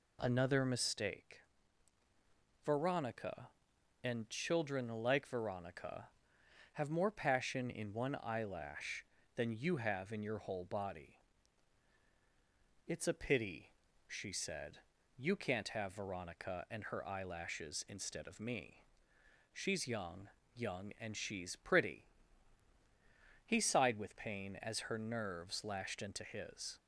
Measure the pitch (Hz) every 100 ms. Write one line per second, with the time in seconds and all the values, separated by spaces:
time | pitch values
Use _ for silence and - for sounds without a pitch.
0 | _ - 127 123 131 139 131 123 - -
1 | 101 - _ - - _ _ _ _ _
2 | _ _ _ _ _ _ - 147 175 180
3 | 127 - - - 127 _ _ _ _ _
4 | 127 117 107 - - 170 147 139 120 113
5 | 117 143 - 123 110 92 87 - - -
6 | 113 - _ _ - - - - 143 165
7 | 202 - 151 131 - 131 123 - 104 104
8 | 131 147 113 113 107 87 73 73 - -
9 | - - _ - 117 110 156 160 113 95
10 | 101 110 104 107 - 92 90 107 98 82
11 | 71 - _ _ _ _ _ _ _ _
12 | _ _ _ _ _ _ _ - - 170
13 | - 165 - 135 107 78 - _ _ _
14 | _ - 107 87 - 76 73 - - _
15 | _ - 139 170 - 120 98 113 98 98
16 | 98 90 87 85 - 90 - 110 - 107
17 | - 95 95 85 85 - 76 - - 101
18 | - 78 78 92 110 117 62 - - -
19 | _ - - - _ - - 190 - 113
20 | 87 92 101 - _ 123 113 90 101 -
21 | 113 104 - 101 90 - - 180 101 60
22 | - - - - - - - - - _
23 | - - - - - 233 - 160 127 107
24 | 101 - 117 101 98 95 113 - - 113
25 | 110 117 104 87 90 - 107 98 95 -
26 | 101 - 92 107 90 - - -